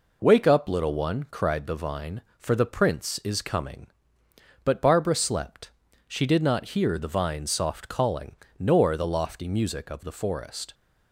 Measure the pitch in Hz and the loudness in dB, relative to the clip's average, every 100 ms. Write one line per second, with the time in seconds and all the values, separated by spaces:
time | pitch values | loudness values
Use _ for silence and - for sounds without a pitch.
0 | _ _ 123 226 160 147 - 90 80 76 | _ _ 6 6 8 4 4 0 0 0
1 | 76 110 147 - 82 76 73 78 78 71 | -2 -4 -8 -2 0 0 -4 -6 -4 -6
2 | 76 107 _ _ - 117 - - 190 78 | -8 -10 _ _ -2 0 0 2 0 0
3 | - - 101 104 - 87 67 58 - _ | -8 -6 -6 -6 -4 -4 -4 -14 -18 _
4 | _ _ _ _ - _ - 131 135 170 | _ _ _ _ -20 _ -2 2 4 4
5 | 165 156 - 98 71 - - _ _ _ | 2 -2 0 -2 -6 -14 -20 _ _ _
6 | _ - 131 160 151 120 - 202 196 80 | _ -4 2 4 4 0 -2 0 0 0
7 | 80 95 87 76 76 - 80 - - - | 0 0 0 -4 -4 -2 -2 -4 -8 -2
8 | 127 76 69 - - _ 98 170 92 78 | 0 -2 -10 -18 -20 _ 4 4 4 2
9 | 85 82 82 - 90 104 104 73 - 76 | 0 0 -2 -6 -4 -2 -2 -4 -10 -12
10 | 80 - 104 80 - - - _ _ _ | -12 -6 -4 -4 -8 -12 -14 _ _ _
11 | _ | _